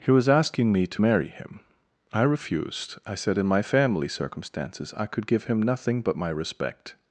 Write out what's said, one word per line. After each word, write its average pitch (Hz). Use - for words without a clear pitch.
He -
was 131
asking 135
me 92
to -
marry 104
him. -
I 110
refused; 117
I 104
said 98
in 98
my 98
family 110
circumstances -
I 107
could 110
give 113
him 110
nothing 120
but 92
my 85
respect. -